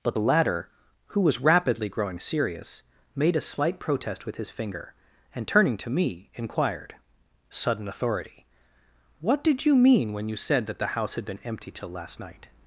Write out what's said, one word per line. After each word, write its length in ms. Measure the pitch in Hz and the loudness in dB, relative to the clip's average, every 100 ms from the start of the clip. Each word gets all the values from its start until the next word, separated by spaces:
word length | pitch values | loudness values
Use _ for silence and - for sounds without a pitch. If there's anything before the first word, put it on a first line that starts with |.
But 120 | 120 | 0
the 80 | 110 | 2
latter, 480 | 110 156 131 87 - _ _ _ _ | 2 4 2 -2 -6 _ _ _ _
who 120 | 208 | 2
was 200 | 175 120 | 2 4
rapidly 480 | 139 175 175 110 107 | 4 4 4 0 -2
growing 320 | - 101 87 | -2 -4 -4
serious, 640 | - 156 113 85 82 - _ _ _ - | -4 0 -2 -2 -10 -16 _ _ _ 0
made 200 | 156 160 | 2 2
a 40 | |
slight 400 | - - 151 185 | -2 -2 -2 -2
protest 460 | - 139 - 95 - | -2 -2 -2 -6 -8
with 100 | - | -6
his 140 | 107 | -8
finger, 440 | - 110 92 - _ _ _ _ | -6 -6 -6 -12 _ _ _ _
and 120 | - - | -8 2
turning 300 | 208 185 110 | 4 4 0
to 120 | - | -2
me, 400 | 147 156 87 - | 0 0 -4 -12
inquired, 600 | - 117 - 131 82 - - _ _ _ _ _ | -10 -6 -2 -2 -4 -12 -20 _ _ _ _ _
sudden 380 | - - 107 101 | -4 -2 -2 -6
authority: 580 | - 123 101 80 - _ _ _ _ _ _ _ _ | -4 -2 -2 -6 -18 _ _ _ _ _ _ _ _
"What 220 | 165 285 | 0 2
did 240 | 320 269 294 | 2 2 4
you 80 | |
mean 380 | 269 254 240 110 | 8 8 8 4
when 160 | 104 107 | -2 -4
you 80 | 107 | -4
said 300 | - 139 110 | 0 0 0
that 120 | 104 | -4
the 100 | 104 | -4
house 260 | 120 107 | -2 -2
had 100 | - | -4
been 160 | 104 98 | -6 -8
empty 260 | 123 107 - | -6 -8 -8
till 160 | - 90 | -10 -8
last 320 | 90 85 - | -8 -10 -12
night?" 280 | 92 - - _ | -12 -14 -20 _